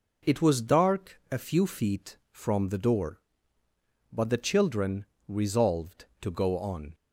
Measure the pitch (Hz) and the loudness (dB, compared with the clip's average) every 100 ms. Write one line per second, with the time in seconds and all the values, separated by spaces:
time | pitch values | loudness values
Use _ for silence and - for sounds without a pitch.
0 | _ _ - 135 165 131 113 156 185 190 | _ _ -2 4 4 2 2 4 4 0
1 | 190 - _ 127 - 156 196 - 107 98 | -6 -20 _ -8 -2 0 0 0 -2 -2
2 | - - _ - - 101 98 98 120 113 | -8 -20 _ -10 -2 0 0 0 0 0
3 | 80 - _ _ _ _ _ _ _ _ | -2 -10 _ _ _ _ _ _ _ _
4 | _ 113 113 120 - 196 196 107 98 98 | _ -4 -2 -2 2 2 2 0 -2 -2
5 | - _ - 101 104 110 110 85 85 - | -8 _ -8 -2 0 2 2 0 -8 -16
6 | - _ 104 82 95 90 98 87 73 78 | -20 _ -8 -2 -2 0 -4 -8 -12 -18
7 | _ | _